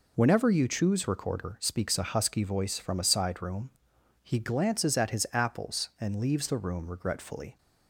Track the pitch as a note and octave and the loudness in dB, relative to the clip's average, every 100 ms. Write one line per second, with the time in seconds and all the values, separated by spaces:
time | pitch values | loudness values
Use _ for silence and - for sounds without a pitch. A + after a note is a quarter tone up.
0 | _ - A#2+ G#3+ B3 F3 B2 - F3 G3 | _ 4 6 6 6 4 2 2 2 2
1 | - - - F#2 - G2+ - - G2+ - | 0 -2 -2 -4 -6 -6 -4 -2 0 -2
2 | F#2 A2 - - G2 G2 F#2+ - - F#2 | 0 0 0 0 0 0 0 -4 -4 -2
3 | - G#2+ F#2 F2+ F#2 F#2+ C3 _ _ _ | 0 2 0 -2 -6 -6 -8 _ _ _
4 | _ _ - A#2+ A#2 A#2+ G3+ G#3+ D#3+ C3 | _ _ -4 -4 0 0 0 0 0 2
5 | A2+ A2 - A#2+ A#2+ - - - - _ | 0 0 0 0 0 -2 -8 -6 -8 _
6 | G#2+ G2+ B2+ D3 C#3+ C3 F#2+ F2 E2 F2+ | -4 -2 0 -2 -2 -2 -2 -4 -6 -4
7 | F#2 - - - G2 - _ _ | -4 -4 -6 -10 -10 -16 _ _